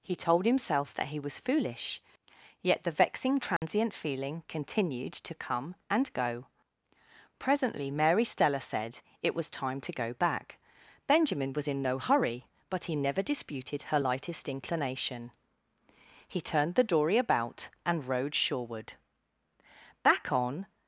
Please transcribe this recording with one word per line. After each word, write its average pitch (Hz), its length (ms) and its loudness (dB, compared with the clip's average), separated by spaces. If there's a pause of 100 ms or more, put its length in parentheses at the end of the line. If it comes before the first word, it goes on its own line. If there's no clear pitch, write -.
He 180 140 -4
told 170 300 4
himself 190 500 2
that - 140 -2
he 147 100 -4
was 143 200 -4
foolish, 220 600 -2 (600)
yet - 220 2
the 170 80 0
vexing, 254 480 2
transient 202 540 0
feeling 143 540 -4
continued 156 680 -2
to - 220 -8
come 131 400 -4 (140)
and 240 240 2
go. 123 340 -2 (920)
Presently 247 540 0
Mary 160 340 4
Stella 147 340 2
said 117 420 -4 (200)
it 165 140 0
was 165 140 -2
time 135 320 -4
to - 100 -8
go 117 220 -4
back. 147 440 -2 (500)
Benjamin 175 460 2
was 143 140 -2
in 139 140 -2
no 131 180 0
hurry, 127 480 0 (220)
but 185 160 -4
he 165 100 -2
never 139 260 0
disputed 143 600 -4
her 147 160 0
lightest 139 500 -2
inclination. 131 840 -4 (960)
He 175 140 -4
turned 160 340 0
the 254 80 6
dory 170 340 4
about 123 520 0 (160)
and 160 220 0
rowed 131 280 0
shoreward. 117 580 -2 (1080)
Back - 280 4
on 135 380 0 (200)